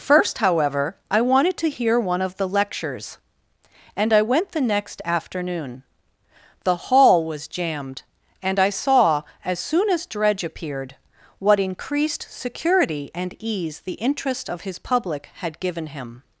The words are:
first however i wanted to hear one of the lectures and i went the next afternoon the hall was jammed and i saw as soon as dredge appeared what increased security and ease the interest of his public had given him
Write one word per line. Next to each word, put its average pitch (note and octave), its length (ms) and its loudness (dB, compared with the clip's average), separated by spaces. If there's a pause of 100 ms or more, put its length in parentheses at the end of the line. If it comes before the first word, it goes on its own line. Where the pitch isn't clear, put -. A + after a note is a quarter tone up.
first D#4+ 380 2
however D#3 580 2 (140)
i G#3+ 100 4
wanted C4 360 2
to E4 120 0
hear A#3 300 0
one F#3 240 0
of F#3 140 -4
the F#3+ 100 -2
lectures F#3 720 -4 (760)
and A3 160 0
i G#3+ 120 6
went C4+ 280 0
the D#4 100 -2
next G#3 440 -2
afternoon E3+ 800 -4 (800)
the F3 260 0
hall B3 340 6
was D#3 240 -6
jammed D3+ 540 -6 (400)
and F#3+ 160 0
i G3 140 4
saw G3 500 4 (240)
as F3+ 140 -2
soon G4 320 0
as E4+ 160 -2
dredge G#3+ 360 0
appeared C#3+ 520 -6 (420)
what G3+ 220 4
increased D4 720 -2
security A#3+ 840 -2
and F3+ 240 -6
ease F#3+ 480 -4
the - 160 -6
interest C4 480 -2
of E3+ 120 -6
his F#3 180 -10
public F3+ 560 -2
had D#3+ 240 -6
given E3+ 260 -4
him C3+ 380 -12 (160)